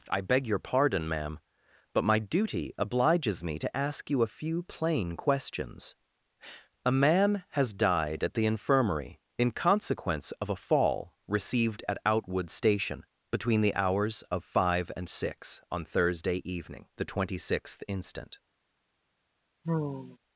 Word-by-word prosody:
"I 95 - 0
beg 125 +6 +1
your 105 -2 +1
pardon, 130 - +1
ma'am, 75 -1 -4 0.5
but - - +2
my 110 +1 +4
duty 170 - -2
obliges 125 - +2
me 80 -3 -4
to 125 - -4
ask 145 +1 0
you 130 -4 +3
a 115 - +1
few 165 +2 -4
plain 155 - -2
questions. 140 - -1 0.9
A 125 - +4
man 180 +8 +4
has 135 -7 +1
died 85 -7 +1
at - - -1
the 110 -2 +2
Infirmary, 110 - +1 0.2
in 120 0 +4
consequence 195 - +1
of - - -5
a - - -1
fall, - - 0
received 110 +2 +1
at 100 - -1
Outwood 95 -5 0
station, 100 -1 +2 0.3
between 115 -2 +1
the 105 -1 +3
hours 100 +3 +1
of - - -3
five 90 -1 +1
and 90 -1 -5
six - - 0
on - - -3
Thursday 90 +1 0
evening, 90 -2 -9
the - - -3
twenty - - -3
sixth - - +1
instant. 95 -2 -3
110 Hz, 140 wpm, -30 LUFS, 90-135 Hz, 0.9 s, my